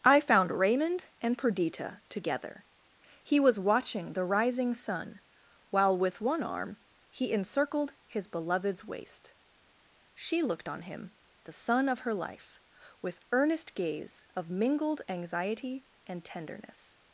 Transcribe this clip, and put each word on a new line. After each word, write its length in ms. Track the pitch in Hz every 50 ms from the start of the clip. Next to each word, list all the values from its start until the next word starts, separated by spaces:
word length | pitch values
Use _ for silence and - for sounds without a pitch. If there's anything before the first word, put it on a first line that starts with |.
| -
I 160 | 247 277 294
found 300 | 285 - 233 196 185 175
Raymond 600 | - 165 190 196 233 269 311 339 359 359 - - - -
and 160 | - 233 247
Perdita 640 | - - 240 185 196 175 160 - - - - - - _ _
together. 560 | - 202 - 165 139 - - - - - - _ _ _ _ _ _ _ _ - - - _
He 160 | - 294 285
was 200 | 277 262 226 208
watching 540 | 180 202 208 254 254 - - 208 170 170 160
the 100 | 185 180
rising 500 | 175 196 202 233 254 247 254 254 240 240
sun, 460 | - - - 190 165 - - - 202 - - _ - _ _ - _ _ _
while 260 | - 196 196 196 190
with 260 | 180 185 185 185 -
one 200 | 214 247 311 330
arm 360 | - - 87 90 90 - 214 - _ _ _ _ _ _
he 220 | - - 254 - -
encircled 640 | 208 185 - - 277 294 285 - 294 294 277 - _ _
his 220 | _ - 220 180 -
beloved's 560 | - 170 165 170 180 185 185 202 185 175 -
waist; 480 | 214 - - - - - - - - - _ _ _ _ _ _ _ _ _ _ _ _ _ _ _ _
she 260 | - - - 320 339
looked 280 | 320 233 170 160 -
on 140 | 160 147 160
him, 340 | 170 185 185 - - 180 - _ _ _ _ _ _
the 120 | - 156
sun 320 | - - - 233 254 269 277
of 120 | 254 247
her 120 | - 240 220
life, 460 | 190 165 - 92 - - - - - _ _ _ - - - - _
with 240 | - 180 175 - - _
earnest 420 | 240 254 285 302 330 311 - - -
gaze 500 | - 180 160 151 151 - - - - - _ -
of 160 | 185 170 165
mingled 500 | 180 185 220 254 294 294 311 302 311 294 - -
anxiety 760 | 185 175 175 170 - 175 180 202 226 226 - 254 254 262 - _ _ _ _
and 200 | - 185 175 170
tenderness. 720 | - - 180 160 - - 208 - - - - - - - - _ _